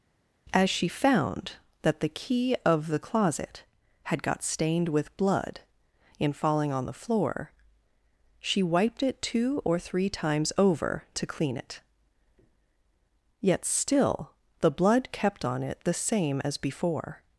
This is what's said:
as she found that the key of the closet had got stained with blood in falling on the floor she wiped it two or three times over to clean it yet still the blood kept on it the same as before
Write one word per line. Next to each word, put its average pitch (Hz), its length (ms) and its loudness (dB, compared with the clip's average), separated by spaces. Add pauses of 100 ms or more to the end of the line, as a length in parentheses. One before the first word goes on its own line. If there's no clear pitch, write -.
(540)
as 185 160 4
she - 180 -2
found 170 640 0 (300)
that 156 180 2
the 156 80 0
key 247 560 -2
of 160 240 2
the 151 120 0
closet - 640 -2 (400)
had 147 180 -2
got - 200 -4
stained 165 460 0
with 151 300 -2
blood 185 420 0 (580)
in 147 140 0
falling 151 400 0
on 131 140 -2
the - 80 -8
floor - 580 -2 (880)
she - 220 0
wiped 180 400 2
it 269 180 0
two 254 440 -2
or 170 140 2
three 185 300 -2
times 151 500 0
over 185 460 2 (120)
to - 100 -4
clean 135 320 -4
it - 240 -12 (1600)
yet 185 240 2
still - 680 0 (260)
the 185 120 4
blood 214 420 2
kept - 320 -2
on 127 180 -2
it 135 220 -8
the 175 80 0
same 151 480 0
as 139 180 -4
before 156 680 -4 (160)